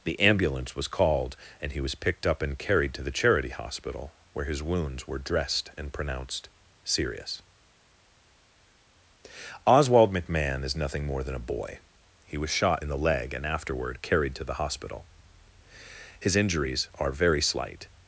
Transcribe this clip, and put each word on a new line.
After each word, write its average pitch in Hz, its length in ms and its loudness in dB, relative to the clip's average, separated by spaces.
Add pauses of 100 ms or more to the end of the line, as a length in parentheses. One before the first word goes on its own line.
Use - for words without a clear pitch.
The - 160 -4
ambulance 85 560 2
was 69 120 -4
called 71 480 2 (240)
and 73 120 -6
he 71 100 -4
was 67 140 -4
picked - 300 -2
up 80 160 2
and 71 160 -4
carried 73 380 2
to - 80 -8
the 71 80 -4
charity 73 380 2
hospital, - 640 -10 (220)
where 73 120 -4
his 73 180 -2
wounds 76 440 -2
were 67 120 -6
dressed - 580 -2
and 69 160 -8
pronounced 65 560 -6 (340)
serious. - 580 -4 (2250)
Oswald 123 460 8
McMahon 78 500 0
is 67 120 -4
nothing 73 300 -2
more 69 180 -2
than 65 120 -4
a 60 140 -8
boy. 50 300 -6 (460)
He - 120 -8
was 76 120 -2
shot - 340 2
in 73 80 -6
the 69 100 -2
leg 69 340 2
and 65 120 -6
afterward 64 560 -4
carried 71 360 2
to - 80 -8
the 71 100 -6
hospital. - 520 -6 (1120)
His 92 160 2
injuries 87 580 0
are 69 180 -2
very 78 280 4
slight. 62 480 -4 (180)